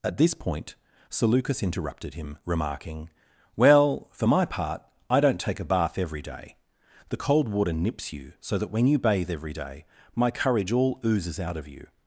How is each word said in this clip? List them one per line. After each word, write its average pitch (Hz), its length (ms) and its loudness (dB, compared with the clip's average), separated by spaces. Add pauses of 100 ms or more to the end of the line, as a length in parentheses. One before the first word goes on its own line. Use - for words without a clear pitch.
At 92 140 -4
this 170 160 4
point - 420 -6 (340)
Seleucus 117 520 2
interrupted 78 540 -4
him, 76 280 -8
remarking: 78 640 -4 (460)
"Well, 143 560 6
for - 160 -2
my 165 200 4
part, 80 360 -6 (280)
I 131 100 4
don't 135 200 2
take 92 200 -4
a 87 60 -6
bath 87 320 0
every 78 240 -4
day. 67 340 -12 (540)
The 120 80 -4
cold 143 320 2
water 101 240 2
nips 85 400 -2
you 69 280 -12
so - 200 -4
that 95 100 -2
when 113 160 2
you 143 140 4
bathe 98 300 2
every 78 240 -6
day 71 320 -10 (280)
my 120 160 2
courage 113 420 0
all 127 320 0
oozes 98 360 0
out 85 180 -4
of 73 100 -8
you. 67 200 -16 (180)